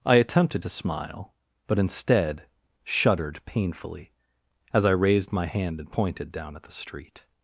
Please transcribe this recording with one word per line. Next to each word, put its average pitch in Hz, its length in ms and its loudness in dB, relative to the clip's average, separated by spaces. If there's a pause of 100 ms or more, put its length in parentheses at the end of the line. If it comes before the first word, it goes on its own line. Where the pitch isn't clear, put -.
I 123 120 6
attempted 120 480 4
to - 80 -6
smile, 78 640 -6 (340)
but 104 100 2
instead, 92 680 0 (420)
shuddered 82 580 0
painfully, 85 720 -6 (580)
as 104 140 4
I 95 60 6
raised 98 420 2
my 87 120 -2
hand 82 360 -4
and 78 120 -14
pointed 87 440 -4
down 80 240 -10
at - 80 -20
the - 80 -16
street. - 520 -16 (180)